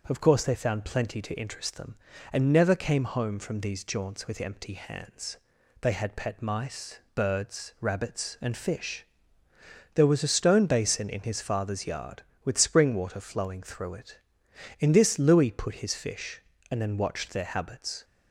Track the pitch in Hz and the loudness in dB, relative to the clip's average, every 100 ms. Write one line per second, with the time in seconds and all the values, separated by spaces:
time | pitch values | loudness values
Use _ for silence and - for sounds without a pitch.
0 | - 131 160 147 - 120 120 107 - 127 | -4 2 4 4 2 -2 -2 -4 -2 -2
1 | 113 113 - - 110 - - - - - | -2 -6 -8 -8 -8 -8 -10 -10 -14 -16
2 | _ - - 131 135 151 170 185 - 143 | _ -20 -4 2 6 6 6 4 2 0
3 | 127 127 110 101 - 107 104 95 - 107 | 2 -2 -2 -4 -6 -4 -4 -6 -6 -6
4 | 95 101 - 110 - 95 - 98 - - | -6 -8 -10 -6 -8 -8 -12 -12 -12 -12
5 | 87 - - - _ _ _ _ 127 95 | -12 -12 -12 -12 _ _ _ _ -2 0
6 | 104 - - - 110 107 131 - - - | -4 -4 -8 -6 -4 -4 -4 -10 -14 -18
7 | _ - 101 98 101 - - _ 113 95 | _ -2 0 0 -4 -10 -14 _ -4 -2
8 | 117 - - - 123 113 - - - - | -4 -6 -10 -6 -6 -4 -4 -4 -6 -10
9 | _ _ _ _ _ _ - - _ - | _ _ _ _ _ _ -20 -20 _ 4
10 | 147 147 147 - 175 208 190 123 107 - | 6 6 2 2 6 6 6 2 2 0
11 | 101 101 113 107 - 98 98 98 - 78 | -2 -6 -6 -6 -2 -2 -2 -4 -4 -6
12 | 60 - - _ - 120 - 165 147 107 | -8 -14 -20 _ -2 2 6 6 6 2
13 | 90 101 - - 95 92 - - 92 95 | -4 -8 -8 -6 -4 -6 -14 -10 -10 -10
14 | - - _ _ _ - - - 151 170 | -16 -20 _ _ _ -20 -20 -2 6 6
15 | 220 - 143 170 127 - - - 104 - | 6 4 6 6 6 -2 -8 -8 -8 -8
16 | - - - - _ _ _ 120 107 101 | -8 -10 -14 -14 _ _ _ -4 -2 0
17 | 101 - - 98 90 95 87 - - - | -2 -2 -6 -6 -4 -6 -6 -10 -10 -12
18 | - _ _ | -16 _ _